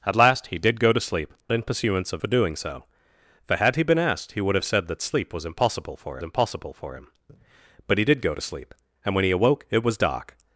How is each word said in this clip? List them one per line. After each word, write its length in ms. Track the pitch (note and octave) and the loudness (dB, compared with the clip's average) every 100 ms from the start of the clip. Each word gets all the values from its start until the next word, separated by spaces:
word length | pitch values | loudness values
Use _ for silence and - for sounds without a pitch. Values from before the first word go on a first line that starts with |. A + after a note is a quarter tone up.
At 100 | G2+ | 0
last 320 | G#2 A#2+ C3 - | 4 4 4 -6
he 100 | E2+ | 0
did 220 | G#2+ A2+ | 0 2
go 140 | A#2 | 2
to 60 | A#2 | 2
sleep, 340 | - F2 D2+ _ - | -2 -4 -6 _ -4
in 120 | A#2 | -4
pursuance 500 | - B2 A2+ F#2+ F#2 | -2 -2 0 0 -2
of 100 | E2+ | -6
for 80 | G2+ | 0
doing 300 | B2 F#2 D#2 | 0 0 -2
so; 280 | - C#2 - _ _ _ _ _ | -10 -10 -16 _ _ _ _ _
for 120 | - F2 | -4 2
had 200 | A2 C3+ | 2 2
he 60 | |
been 160 | D#3+ E3 | 2 2
asked 340 | E3+ - - | 2 -2 -6
he 80 | G#2+ | -4
would 140 | G2 | 0
have 100 | G2 | 0
said 220 | - G#2 F2 | 0 -2 -2
that 140 | E2 | -8
sleep 320 | - C#3+ - | -4 -4 -4
was 120 | E2+ | -8
impossible 520 | D#2+ D#2 B2 - - C#2+ | -8 0 0 0 -10 -12
for 220 | - C2 | -12 -10
impossible 520 | E2 - - - D2 | -6 -2 -2 -2 -12
for 220 | - D2 | -12 -12
him. 140 | C2 - _ _ - _ _ _ - - | -12 -18 _ _ -20 _ _ _ -20 0
But 120 | G2+ | 2
he 60 | |
did 160 | G#2+ D3 | 4 2
go 140 | F2+ | 0
to 60 | D2+ | -4
sleep, 340 | - C#2+ - - _ _ | -8 -10 -14 -20 _ _
and 100 | G2+ | -2
when 100 | F#2+ | 2
he 60 | F#2+ | 2
awoke 360 | F2+ A#2+ C#3+ - | 4 4 2 0
it 120 | A2+ | 0
was 140 | A#2 - | 0 0
dark. 400 | E2+ B1 - _ _ | 0 -2 -10 _ _